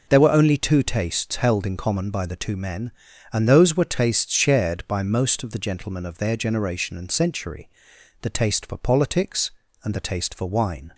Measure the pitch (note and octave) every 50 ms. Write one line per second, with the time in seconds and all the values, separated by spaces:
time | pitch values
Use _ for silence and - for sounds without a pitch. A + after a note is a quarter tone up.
0 | _ _ C#3 C3+ D3 D3+ D3+ D#3 D3+ D3+ D3 C#3+ - - D3+ C#3+ C3 - - A#2
1 | F2+ E2+ - - - - - - - B2 A2+ G2+ F#2 F#2+ F#2+ F#2 - A2 G2+ G2
2 | F#2 G2+ F#2+ G2+ F#2 E2+ F2+ - - - G#2 F#2+ F#2+ F#2+ F2 F2+ A#2 B2 - _
3 | _ - - - - - - A2 A2 A2+ C3+ D#3 F3+ F3+ D#3 F#3 E3+ - - -
4 | B2 A#2 A2 - - - - - - C#3+ C#3 B2+ F#2 E2 E2+ F2+ - - G#2 G2
5 | G2 G2 A2 A#2+ C3+ C3 - - - A2+ G#2+ G#2+ - G#2+ F#2 F2+ - - F#2+ F2+
6 | F2+ F2 E2+ - G#2 G#2+ A2+ A2+ B2+ A2+ A2 A2 G#2 F#2 F2 F2+ - - - F2
7 | F2+ F2+ - - E3 F3 E3+ - - E2+ D2+ - - _ _ _ _ _ - -
8 | - _ _ _ - A#2 _ - A#2 G#2 - - - - G#2 - - A2+ B2 C#3+
9 | - - - F3+ F#3+ - - - - - - _ _ _ _ _ - G#2+ G2+ F#2+
10 | - - G2 F2 - - - - F#2+ F2+ G2 A#2 A2+ F#2+ E2 C2+ C#2 D#2+ -